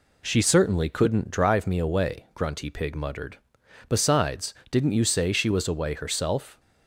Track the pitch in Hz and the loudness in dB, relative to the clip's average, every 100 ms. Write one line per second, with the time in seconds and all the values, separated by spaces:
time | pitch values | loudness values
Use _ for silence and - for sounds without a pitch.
0 | _ _ - 120 - 175 190 90 80 - | _ _ -2 2 4 4 4 2 -2 2
1 | 113 110 - - 92 107 95 90 82 92 | 2 2 -2 2 4 2 0 -2 0 0
2 | 92 - _ - 80 76 76 - 76 76 | -2 -4 _ -6 -6 -4 -10 -6 -6 -4
3 | 73 71 71 - _ _ _ - - 117 | -8 -8 -12 -14 _ _ _ -20 -2 0
4 | - 147 76 - - - - 123 139 107 | 2 2 0 -4 -12 -14 -2 0 2 2
5 | 113 - 87 101 113 95 90 80 76 73 | 2 0 0 0 0 0 0 -4 -4 -6
6 | 73 - 80 123 - - _ _ | -6 -4 -2 -2 -6 -20 _ _